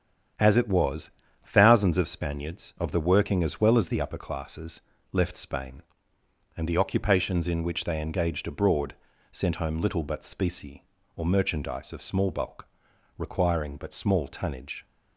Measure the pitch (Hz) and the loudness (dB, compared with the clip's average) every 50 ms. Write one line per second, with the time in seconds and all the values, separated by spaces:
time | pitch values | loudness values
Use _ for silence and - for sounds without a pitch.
0 | _ _ _ _ _ _ _ - 107 107 101 117 117 107 95 90 78 69 69 78 | _ _ _ _ _ _ _ 4 4 6 6 6 2 4 2 2 2 2 -2 -6
1 | - - _ _ _ _ _ _ _ - - 107 101 113 120 107 101 92 80 92 | -10 -12 _ _ _ _ _ _ _ 0 4 6 8 8 8 6 6 2 2 2
2 | 85 - - - 78 73 73 71 71 78 87 - - - _ _ 85 78 82 87 | 0 0 -4 -4 -4 -6 -4 -4 -6 -8 -8 -10 -14 -16 _ _ -6 -2 -2 0
3 | 78 85 92 101 98 - 101 90 85 76 - - 110 110 120 120 90 - 90 80 | 2 4 4 4 4 2 0 0 0 0 0 2 4 4 4 4 2 2 -2 -4
4 | 73 - - 80 - - 73 69 69 - - 80 82 82 - - _ _ _ _ | -4 -4 -6 -12 -8 -8 -8 -8 -8 -10 -12 -12 -10 -12 -12 -14 _ _ _ _
5 | _ _ - 95 85 - - - - - 71 67 65 65 65 67 - _ _ _ | _ _ 0 0 0 0 -2 -8 -6 -4 -4 -6 -6 -8 -14 -16 -20 _ _ _
6 | _ _ _ _ _ _ _ _ _ _ _ - 82 80 85 85 98 - - 113 | _ _ _ _ _ _ _ _ _ _ _ -4 -2 0 2 2 0 2 0 -2
7 | - 110 101 95 - - 95 87 80 87 85 82 82 87 85 - - 87 82 78 | 2 2 2 2 2 0 0 0 0 0 -2 0 -2 -2 -4 -4 -4 -2 -4 -2
8 | 78 78 78 90 85 85 78 - - 90 73 - 101 101 85 73 71 67 - _ | -4 -4 -2 0 -2 -2 -2 -4 -8 -8 -2 2 2 4 4 2 0 -4 -8 _
9 | _ _ _ _ _ _ - - - 87 78 - 85 80 80 80 87 104 - 87 | _ _ _ _ _ _ -6 -2 -2 -2 0 -2 -2 -2 -2 0 -2 0 0 -2
10 | 76 71 78 76 - - - - 95 87 - - - 69 69 - _ _ _ _ | -2 -2 -6 -6 -6 -8 -4 -2 -2 -2 -2 -6 -10 -10 -16 -18 _ _ _ _
11 | _ _ _ - 82 85 92 98 95 - - 78 71 71 64 67 - - - 73 | _ _ _ -4 0 2 2 2 2 0 -2 -4 -4 -4 -6 -8 -8 -10 -10 -8
12 | - - - 95 98 95 78 - 65 - - - - _ _ _ _ _ _ _ | -6 -2 0 0 0 0 0 -4 -6 -6 -8 -20 -20 _ _ _ _ _ _ _
13 | _ _ _ - 85 - - - 90 87 87 82 76 73 73 76 - 78 - - | _ _ _ -8 -8 -6 0 0 2 2 2 0 -2 -4 -8 -10 -10 -8 -8 -2
14 | - 101 98 87 71 67 - - - 85 69 64 69 67 - - - _ _ _ | 0 2 2 2 0 -2 -6 -6 -4 -4 -4 -6 -10 -12 -14 -14 -16 _ _ _
15 | _ _ _ | _ _ _